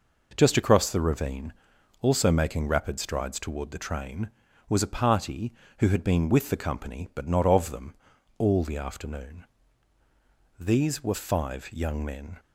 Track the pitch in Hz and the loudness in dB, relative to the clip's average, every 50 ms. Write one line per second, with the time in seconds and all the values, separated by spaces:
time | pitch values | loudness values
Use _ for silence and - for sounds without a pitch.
0 | _ _ _ _ _ _ - - 147 135 - 127 - - 110 95 - - - 90 | _ _ _ _ _ _ 2 4 4 6 6 2 6 6 6 6 6 2 0 0
1 | 80 80 73 - - 67 67 67 69 76 - _ _ _ _ _ _ _ _ _ | 2 2 0 0 -4 -6 -6 -8 -10 -12 -14 _ _ _ _ _ _ _ _ _
2 | - 127 135 - - 92 82 80 78 78 - 82 73 73 76 73 - - 71 - | 0 0 2 4 4 4 6 6 4 2 0 -2 0 2 0 0 0 -2 -6 -6
3 | - - - 67 65 67 - - - 82 73 73 71 71 - - - - 82 71 | -6 -4 -4 -4 -4 -6 -8 -8 -8 -8 -6 -6 -8 -8 -10 -12 -8 -6 -6 -6
4 | 69 65 67 87 110 107 _ _ _ _ _ _ _ - 107 98 104 - - - | -6 -8 -6 -8 -8 -8 _ _ _ _ _ _ _ 0 0 0 0 -2 -4 0
5 | 123 120 113 95 - - 69 90 107 120 - _ - - _ - 110 98 98 95 | 2 2 2 2 0 -6 -8 -6 -8 -8 -8 _ -20 -20 _ 0 2 2 2 2
6 | - 98 90 85 82 80 98 139 - - - - - 82 67 65 - 71 64 67 | 2 2 2 2 4 4 2 2 2 0 -6 -4 -2 -6 -6 -6 -8 -12 -10 -10
7 | 90 - _ 71 69 76 87 90 85 90 90 95 85 80 71 62 65 78 - _ | -12 -10 _ -10 -4 0 0 2 4 6 4 4 4 0 -10 -12 -12 -16 -18 _
8 | _ _ _ _ _ _ _ _ 113 104 98 92 80 73 73 71 69 69 - - | _ _ _ _ _ _ _ _ 2 2 2 2 0 -2 -4 -6 -6 -8 -10 -10
9 | - 73 76 71 67 69 78 87 - _ _ _ _ _ _ _ _ _ _ _ | -10 -10 -10 -10 -12 -14 -16 -20 -20 _ _ _ _ _ _ _ _ _ _ _
10 | _ _ _ _ _ _ _ _ _ _ _ - 87 92 113 127 147 156 135 - | _ _ _ _ _ _ _ _ _ _ _ -8 0 2 2 2 2 0 -2 -4
11 | - 82 - - - - - 85 73 65 65 65 - - - 80 82 80 73 76 | -4 -4 -4 -4 -2 0 0 0 0 -2 -6 -10 -12 -12 -6 -4 -4 -2 -2 -2
12 | 76 73 67 69 71 76 87 - _ _ | -4 -6 -8 -10 -12 -14 -16 -16 _ _